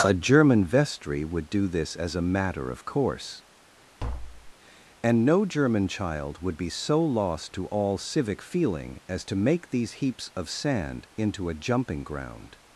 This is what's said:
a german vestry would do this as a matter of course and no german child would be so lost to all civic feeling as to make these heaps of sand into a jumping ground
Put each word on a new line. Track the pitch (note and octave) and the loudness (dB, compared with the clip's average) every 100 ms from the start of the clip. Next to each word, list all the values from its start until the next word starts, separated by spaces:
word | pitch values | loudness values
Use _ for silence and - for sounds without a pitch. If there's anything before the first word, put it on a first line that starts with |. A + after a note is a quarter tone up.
a | G2 | 4
german | F#2 E2 C#3+ D3+ A2+ | 4 6 8 8 6
vestry | F2+ B2 D3 - D2+ C#2+ | 6 4 2 -4 -6 -4
would | D#2 E2+ D#2 | -2 -4 -2
do | G#2 G2+ | 0 0
this | E2+ D2+ | 0 -2
as | - F2 | -4 -4
a | F2 | -2
matter | F2 G2 F#2+ D2+ B1+ | 0 2 0 -2 -6
of | B1+ | -8
course | - C#3+ A#2+ C2 - - - - - - - - G#1+ - - - - - - - - - | -4 0 0 -2 -10 -14 -20 -20 -20 -20 -20 -10 -8 -6 -10 -12 -18 -20 -20 -20 -20 -2
and | A#2 A#2 | 2 4
no | B2 F3+ G3+ | 6 4 2
german | D3+ C3+ A2 F#2+ | 2 2 2 0
child | - F2+ D2+ C#2+ D2 | -2 -4 -4 -6 -4
would | F2+ D#2+ | -6 -4
be | F2 | -6
so | - - D3+ | -6 0 2
lost | E3 A2+ G2 D#2+ - | 2 2 0 -2 -6
to | - F2+ | -8 -4
all | G#2 G2+ F#2+ | 0 0 -2
civic | - D#3+ A2+ F#2 | -2 -2 -2 -4
feeling | - F3+ D3 D#2 B1+ C2 - | -4 0 0 0 -6 -12 -6
as | F#2 | -6
to | - G2 | -2 0
make | A2 E3+ - | 2 2 0
these | B2+ A2+ - | -2 -2 -2
heaps | C3+ A#2 - - | -4 -4 -10 -8
of | E2 | -8
sand | - D3 B2 D2 B1 - - | -4 -2 -2 -2 -8 -10 -2
into | G#2+ G2 F2 | -2 0 -4
a | |
jumping | D#2 G2 B2 B2+ D2+ | -4 0 0 0 -6
ground | C2+ D2 B1+ A1+ G#1+ - - | -6 -8 -8 -12 -18 -20 -20